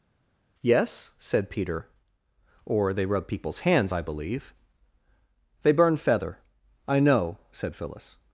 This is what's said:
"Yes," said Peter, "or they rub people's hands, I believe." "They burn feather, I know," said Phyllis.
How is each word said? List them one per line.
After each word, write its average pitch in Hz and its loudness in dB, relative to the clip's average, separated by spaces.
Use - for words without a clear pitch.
"Yes," 127 0
said - -2
Peter, 85 -6
"or 101 0
they 95 -2
rub 95 -2
people's - -6
hands, 123 2
I 87 -2
believe." 80 -8
"They 147 6
burn 160 4
feather, 98 0
I 139 2
know," 123 2
said - -8
Phyllis. - -12